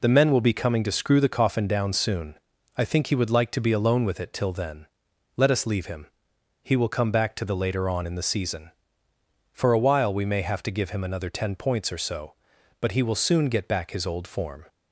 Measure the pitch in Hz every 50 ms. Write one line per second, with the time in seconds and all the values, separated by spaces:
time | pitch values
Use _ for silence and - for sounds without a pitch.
0 | - 120 123 139 151 156 139 123 110 120 107 - - 123 120 113 107 104 - -
1 | - - 139 143 139 135 - - 117 101 - 117 104 92 101 101 101 101 95 -
2 | - 120 101 87 80 76 76 _ _ _ _ _ _ _ _ - 120 - - 156
3 | 139 - 147 123 123 110 113 120 120 - - 127 113 117 110 104 107 113 120 123
4 | 120 101 87 - 90 - - - 104 95 90 95 87 78 76 78 78 _ _ _
5 | _ _ _ _ _ _ _ - 131 135 131 - - 113 107 95 85 - 85 76
6 | 73 _ _ _ _ _ _ _ _ _ _ _ _ - 135 123 120 110 - -
7 | 120 110 104 113 113 107 _ - 113 95 101 92 92 92 92 95 92 92 92 87
8 | 87 85 87 87 85 - - 104 92 87 - 78 78 82 _ _ _ _ _ _
9 | _ _ _ _ _ _ _ _ _ _ _ - - 123 117 113 120 135 143 139
10 | 123 104 98 101 101 101 101 101 90 98 104 - - 110 95 104 98 - - 98
11 | 95 92 95 92 90 85 - - 117 104 95 - - 135 127 110 92 - 90 82
12 | - - 85 78 76 78 _ _ _ _ _ _ _ _ _ _ - 107 92 131
13 | 127 113 110 - - - 170 165 151 135 113 104 - _ 107 92 85 - - 95
14 | - 95 85 90 90 - - 104 87 76 69 71 - - _ _ _ _